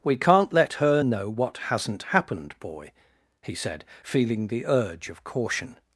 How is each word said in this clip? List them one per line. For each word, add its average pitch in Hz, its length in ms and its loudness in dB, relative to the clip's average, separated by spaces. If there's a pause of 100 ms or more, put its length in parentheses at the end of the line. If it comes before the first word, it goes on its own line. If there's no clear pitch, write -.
"We 139 140 2
can't 185 340 6
let 165 220 4
her 147 300 4
know 107 280 0
what 117 280 -4
hasn't 107 460 -4
happened, 87 560 -2
boy," 78 320 -12 (500)
he 98 120 -10
said, 80 300 -8 (200)
feeling 113 440 0
the 117 180 -6
urge 107 440 -2
of 85 140 -16
caution. - 540 -6 (180)